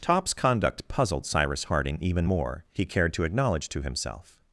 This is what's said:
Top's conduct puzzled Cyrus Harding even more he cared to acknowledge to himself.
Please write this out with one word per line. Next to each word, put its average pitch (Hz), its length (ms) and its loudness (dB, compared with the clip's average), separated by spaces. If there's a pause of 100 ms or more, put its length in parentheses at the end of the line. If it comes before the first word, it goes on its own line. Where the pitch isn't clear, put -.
Top's 185 320 2
conduct 113 540 0
puzzled 95 400 0
Cyrus 71 380 0
Harding 71 360 0
even 87 240 0
more 82 500 0
he 101 120 -2
cared 85 300 2
to 85 100 0
acknowledge 92 460 0
to 69 120 -4
himself. 62 560 -8 (140)